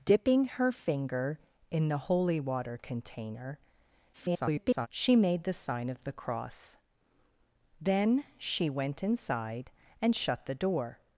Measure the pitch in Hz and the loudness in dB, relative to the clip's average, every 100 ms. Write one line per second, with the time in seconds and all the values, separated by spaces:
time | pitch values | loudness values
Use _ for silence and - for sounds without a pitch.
0 | - 208 - 262 262 - 254 247 - 139 | 6 4 6 4 4 0 -2 0 -2 -2
1 | 135 127 135 151 - _ _ 160 156 147 | -2 -2 -2 -6 -12 _ _ 0 0 0
2 | - 180 180 165 135 127 123 120 - 120 | 0 2 2 0 -2 -4 -4 -8 -6 -8
3 | - - 110 113 127 147 _ _ _ _ | -6 -10 -10 -8 -10 -12 _ _ _ _
4 | _ - - 175 123 151 - 240 117 - | _ -8 -4 -2 0 0 0 0 -2 0
5 | - 240 190 175 175 180 - 123 123 127 | 4 6 6 2 -2 -2 -2 -2 -4 -4
6 | - - - 113 120 - - - _ _ | -8 -8 -4 -4 -6 -8 -10 -12 _ _
7 | _ _ _ _ _ _ _ - 160 190 | _ _ _ _ _ _ _ -6 0 2
8 | 214 254 - - - - 160 135 139 139 | 4 2 -2 -12 -6 0 0 0 -2 -2
9 | 196 233 - 120 110 117 135 _ - - | -2 0 0 -2 -2 -6 -10 _ -20 0
10 | 226 226 - 123 - 135 190 170 120 - | 2 2 0 -2 -4 -2 0 0 -2 -8
11 | _ | _